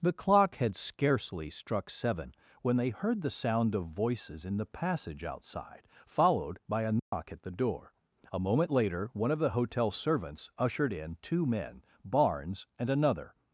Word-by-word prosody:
The 175 Hz, +1 st, +4 dB
clock 200 Hz, -5 st, +6 dB
had 120 Hz, -6 st, 0 dB
scarcely 95 Hz, -, 0 dB
struck -, -, -4 dB
seven -, -, -3 dB, 0.3 s
when 125 Hz, -1 st, +3 dB
they 125 Hz, +1 st, +2 dB
heard 210 Hz, -, -1 dB
the 140 Hz, -, -1 dB
sound 115 Hz, -4 st, +1 dB
of 95 Hz, -4 st, -1 dB
voices 80 Hz, -2 st, -3 dB
in 100 Hz, +2 st, -2 dB
the 110 Hz, -, -2 dB
passage 155 Hz, -, -4 dB
outside, -, -, -9 dB, 0.2 s
followed -, -, +3 dB
by 110 Hz, +1 st, 0 dB
a 110 Hz, -, 0 dB
knock 115 Hz, +2 st, -2 dB
at -, -, -13 dB
the 95 Hz, -, -8 dB
door. 115 Hz, +6 st, -2 dB, 0.4 s
A 95 Hz, -, -3 dB
moment 145 Hz, -, +2 dB
later 105 Hz, -5 st, +2 dB
one 110 Hz, +5 st, 0 dB
of 155 Hz, -, +1 dB
the -, -, +3 dB
hotel 120 Hz, -2 st, +1 dB
servants -, -, -2 dB
ushered 125 Hz, 0 st, +1 dB
in 80 Hz, 0 st, -8 dB
two 170 Hz, -1 st, 0 dB
men, 115 Hz, -5 st, -2 dB, 0.2 s
Barnes 85 Hz, +7 st, +2 dB
and 120 Hz, +2 st, -2 dB
another. 140 Hz, -1 st, +2 dB
115 Hz, 175 wpm, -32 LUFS, 95-140 Hz, 0.4 s, clock